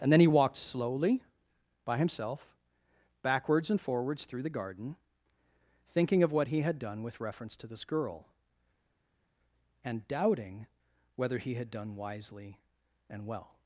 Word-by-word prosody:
And 135 Hz, -, +4 dB
then 155 Hz, -, +11 dB
he 170 Hz, -, +12 dB
walked 140 Hz, -3 st, +6 dB
slowly 135 Hz, -, +1 dB, 0.6 s
by 120 Hz, -, -1 dB
himself, 160 Hz, 0 st, -2 dB, 0.7 s
backwards 155 Hz, +5 st, +2 dB
and 205 Hz, -3 st, +2 dB
forwards 130 Hz, +2 st, -2 dB
through 125 Hz, 0 st, -7 dB
the 160 Hz, -, -2 dB
garden, 120 Hz, -, -7 dB, 0.9 s
thinking 175 Hz, -, +4 dB
of 165 Hz, -, +5 dB
what 150 Hz, -2 st, +3 dB
he 155 Hz, 0 st, +1 dB
had 160 Hz, -1 st, 0 dB
done 110 Hz, -2 st, -7 dB
with 115 Hz, 0 st, -9 dB
reference 110 Hz, 0 st, -8 dB
to -, -, -14 dB
this 115 Hz, -1 st, -9 dB
girl, 150 Hz, -, -4 dB, 1.6 s
and 115 Hz, -3 st, -6 dB
doubting 125 Hz, -, 0 dB, 0.5 s
whether 125 Hz, -1 st, -1 dB
he 125 Hz, 0 st, -5 dB
had 120 Hz, -1 st, -7 dB
done 105 Hz, -2 st, -9 dB
wisely 105 Hz, -1 st, -11 dB, 0.5 s
and 105 Hz, 0 st, -12 dB
well. 110 Hz, -4 st, -9 dB
125 Hz, 145 wpm, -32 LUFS, 110-155 Hz, 1.6 s, he